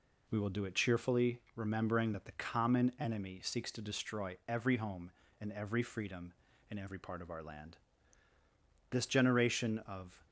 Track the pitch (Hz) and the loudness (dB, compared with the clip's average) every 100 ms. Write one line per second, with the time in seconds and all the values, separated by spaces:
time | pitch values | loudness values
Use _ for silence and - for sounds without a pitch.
0 | _ _ _ 107 101 95 98 - - 117 | _ _ _ 0 0 -2 -2 0 4 4
1 | - 123 123 120 _ - 107 110 110 113 | 4 4 4 0 _ -6 -2 0 2 4
2 | 113 101 - - - 120 117 123 123 - | 2 -2 -8 -10 -2 2 4 6 4 2
3 | 120 110 95 92 - 123 - - 104 - | -2 -2 -6 -8 -6 -4 -6 -8 -6 -6
4 | - 107 95 92 - 117 120 123 110 92 | -6 -4 -4 -6 -4 0 2 2 0 -6
5 | 87 _ _ _ 104 101 104 117 120 - | -10 _ _ _ -8 -6 -2 -2 -2 -4
6 | 104 90 87 - _ _ _ 101 98 95 | -6 -8 -12 -16 _ _ _ -10 -8 -10
7 | - 87 87 82 78 76 80 - _ _ | -8 -10 -8 -8 -8 -12 -14 -18 _ _
8 | _ _ _ _ _ _ _ _ _ 127 | _ _ _ _ _ _ _ _ _ -2
9 | - 135 127 123 120 - 117 110 - 95 | 2 4 6 6 4 2 0 -2 -6 -10
10 | 90 - _ | -12 -16 _